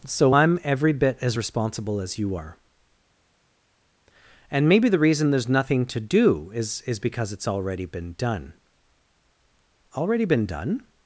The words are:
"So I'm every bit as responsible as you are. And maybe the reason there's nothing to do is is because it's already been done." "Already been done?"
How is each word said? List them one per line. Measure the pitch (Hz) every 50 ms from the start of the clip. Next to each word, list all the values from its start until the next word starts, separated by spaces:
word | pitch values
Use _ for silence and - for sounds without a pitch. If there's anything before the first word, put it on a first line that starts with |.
| -
"So | - - - 151 131
I'm | 131 143 156 165 175 175
every | - 147 139 135 151 156
bit | 151 131 139 131 127 -
as | 131 127 110
responsible | 117 107 - - 120 110 110 - - 107 107 104 101
as | 95 90 - -
you | 104 98 95
are. | 85 78 78 - _ _ _ _ _ _ _ _ _ _ _ _ _ _ _ _ _ _ _ _ _ _ _ _ _ _ _ _ _ _ _ _ _ _ - - _ _ _
And | 151 139 147 156
maybe | 185 226 226 247
the | 190 170
reason | 165 160 160 143 156 147
there's | 143 135 117 117
nothing | 135 135 131 - 139 127 123
to | - - 120
do | 110 107 175 208 247 190 101 76 76 92 107
is | 117 113 107 - - -
is | - 120 101
because | - 117 - 120 113 101
it's | 104 - -
already | 117 98 98 92 95 95 87 92
been | 90 - 87 85 87 85
done." | - 123 120 110 87 67 69 - _ _ _ _ _ _ _ _ _ _ _ _ _ _ _ _ _ _ _ _ _ _ _ _ _ _ _ -
"Already | 131 160 196 233 226 226
been | 175 160 117 107
done?" | 90 82 73 87 127 208 285 - _ _ _ _